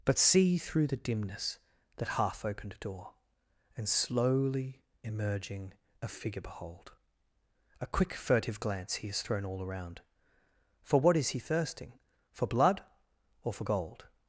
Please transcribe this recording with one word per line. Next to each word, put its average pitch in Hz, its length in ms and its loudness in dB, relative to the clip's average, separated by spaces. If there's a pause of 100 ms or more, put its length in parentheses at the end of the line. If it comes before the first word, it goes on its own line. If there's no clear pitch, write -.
But 135 120 4
see 185 400 6
through 156 300 2
the 135 140 -2
dimness 107 580 -4 (380)
that 117 120 -4
half - 340 0
opened 104 360 -6
door, 95 340 -10 (640)
And 107 100 -4
slowly 131 960 0 (180)
emerging 101 720 -4 (280)
a 113 60 -6
figure 101 340 -6
behold; - 520 -12 (880)
A 127 60 -4
quick, - 300 0
furtive 113 440 2
glance 98 360 -4
he - 120 -8
has 98 140 -4
thrown 101 240 -2
all 95 160 -6
around, 92 400 -8 (800)
For 135 200 4
what 165 160 6
is 135 120 0
he 127 100 -4
thirsting, - 600 -4 (320)
for - 160 -2
blood, 151 340 4 (600)
or 117 100 -2
for 107 140 -6
gold? 101 460 -2 (220)